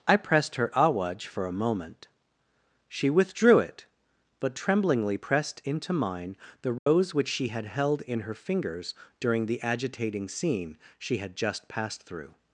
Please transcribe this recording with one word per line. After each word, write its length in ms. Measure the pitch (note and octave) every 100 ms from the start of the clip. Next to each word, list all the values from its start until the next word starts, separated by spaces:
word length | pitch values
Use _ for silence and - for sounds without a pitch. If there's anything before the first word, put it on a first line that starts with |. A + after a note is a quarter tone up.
| -
I 100 | G#3
pressed 380 | - D#3 -
her 160 | - A#2
awaj 560 | C3 D#3+ A#2 F2+ F#2+ -
for 180 | -
a 60 | F#2
moment. 560 | F2+ A2+ G#2 E2 E2 - _ _ _ _ _ _ _ _
She 200 | - C#3
withdrew 500 | D#3+ F#3+ - A#3 F#3
it, 260 | E2 - - _ _ _ _ _
but 160 | C3+
tremblingly 640 | C3 - G3+ F#3+ B2+ G#2
pressed 460 | G2+ - C#3 - -
into 300 | - D#3 -
mine 420 | F3 G#2 F2+ F2 F#2+ - -
the 140 | B2+
rose 400 | A#2+ C#3+ E3 F#3
which 140 | D3 C3+
she 200 | - B2
had 180 | A2+
held 360 | G#2+ A2+ C#3+ D3
in 180 | D3 A#2
her 140 | G2
fingers 600 | - - F#3+ G2+ E2+ F2 - - _
during 260 | B2 A2+ A2+
the 160 | A#2+
agitating 640 | A#2 A#2+ B2+ - A2 G2+ G2
scene 500 | - F3 G#2+ E2 D#2+ - _
she 200 | - A#2
had 180 | G2 F2+
just 320 | A2 G2+ _
passed 340 | - A2 -
through. 320 | - E2+ C2+ _ _